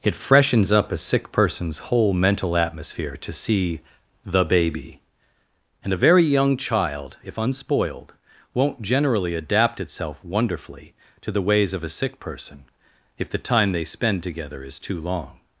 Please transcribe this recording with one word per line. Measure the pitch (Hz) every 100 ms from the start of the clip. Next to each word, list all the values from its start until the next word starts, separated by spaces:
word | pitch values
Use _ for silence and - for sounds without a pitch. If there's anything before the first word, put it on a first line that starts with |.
It | 107
freshens | - - 139 139 117 92
up | 104 -
a | 82
sick | - 120 -
person's | - 95 - 85 78
whole | - 123 107
mental | 92 92 101 90 85
atmosphere | 85 80 78 - 76 73
to | -
see | - - 104 90 80 _ _ _ _
"the | 101 92
baby." | 85 90 85 69 67 - _ _ _ _ _ _ _ _
And | 98
a | 92
very | 135 180
young | 160 139 139 135
child, | - 110 82 73 69 -
if | 95 101
unspoiled, | 113 127 - 139 85 67 - _ _ _ _
won't | 120 139 -
generally | 98 131 147 110 90
adapt | 82 78 104 117 -
itself | 90 - 80 76
wonderfully | 87 98 117 82 - 69 80 _ _ _
to | -
the | 101
ways | 92 104 98
of | 90
a | 80
sick | - - -
person, | 85 69 - 71 - _ _ _ _ _
if | 92
the | -
time | - 120 101
they | 87
spend | 82 - 117 95
together | 87 82 71 69
is | 67 -
too | - 90
long. | 82 90 69 - _ _